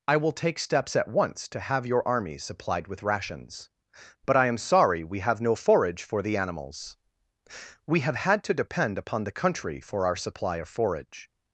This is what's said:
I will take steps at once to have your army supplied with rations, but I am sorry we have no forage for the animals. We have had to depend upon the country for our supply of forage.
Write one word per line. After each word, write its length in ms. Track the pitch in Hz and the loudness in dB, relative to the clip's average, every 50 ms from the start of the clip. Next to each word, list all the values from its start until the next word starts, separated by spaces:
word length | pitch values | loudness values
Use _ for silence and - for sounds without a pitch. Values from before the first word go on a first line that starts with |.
| _ | _
I 100 | - 147 | 2 2
will 140 | 156 151 160 | 4 4 0
take 260 | 147 - - 170 160 | 0 0 -2 -2 -2
steps 380 | - - - 160 139 127 - - | -2 -2 2 2 2 2 2 0
at 120 | 131 - | 0 0
once 400 | - 113 185 175 - - - - - | 2 0 0 0 0 -4 -10 -14 -10
to 100 | - 107 | -10 -8
have 260 | 95 - 139 135 123 | -4 -2 -2 -2 0
your 220 | 120 123 120 - | 0 0 0 2
army 300 | - 123 120 101 82 76 | 2 0 0 -2 -4 -8
supplied 500 | - - - 98 - - - 90 87 82 | -10 -10 -12 -12 -8 -4 -2 -2 -2 -2
with 160 | 87 95 - 101 | -6 -12 -4 0
rations, 680 | 101 104 101 98 - 87 67 60 60 - - - _ _ _ _ _ _ - - - _ _ _ | 0 0 0 -2 -8 -10 -12 -12 -16 -16 -18 -18 _ _ _ _ _ _ -20 -20 -20 _ _ _
but 100 | - 131 | 4 6
I 120 | 131 127 | 6 6
am 100 | 123 120 | 4 2
sorry 460 | 110 - - 180 190 160 101 87 82 82 | -2 0 4 6 6 6 6 4 0 -2
we 160 | 82 98 98 | -6 -6 -2
have 220 | 90 117 113 107 | 0 0 0 2
no 140 | 117 117 113 | 2 2 2
forage 500 | - - - 220 175 107 90 87 - - | 2 6 6 6 6 6 2 -2 -6 -8
for 180 | - 113 104 | -4 -2 -2
the 160 | 95 107 107 | 0 0 0
animals. 580 | 98 95 92 87 78 69 67 76 - - - - _ _ _ _ _ _ _ _ _ _ - - - - - - _ _ | 0 0 -2 -4 -8 -10 -12 -12 -14 -14 -16 -18 _ _ _ _ _ _ _ _ _ _ -20 -18 -18 -18 -20 -20 _ _
We 140 | - 151 175 | 0 0 2
have 140 | 123 156 131 | 2 0 -4
had 280 | 113 - 180 202 214 - | -2 2 2 2 2 2
to 100 | - 185 | -2 -2
depend 440 | 139 123 _ - - 156 113 98 | -2 -2 _ -2 -2 0 0 -2
upon 260 | 95 - - - 110 104 | -4 -6 -4 -4 -4 -4
the 80 | 98 | -4
country 480 | - - - 185 175 - - 90 73 67 | -6 0 -2 -2 -2 -2 -6 -6 -8 -8
for 260 | - - - 101 92 | -10 -6 -2 0 2
our 100 | 90 87 | 2 0
supply 420 | - - 104 - - - 92 87 | 0 -4 -8 -6 -4 -4 -2 -2
of 100 | 85 80 | -4 -6
forage. 640 | - - - 113 101 85 73 67 _ - - - _ _ _ _ _ | -8 -2 -2 0 0 0 -4 -6 _ -18 -20 -20 _ _ _ _ _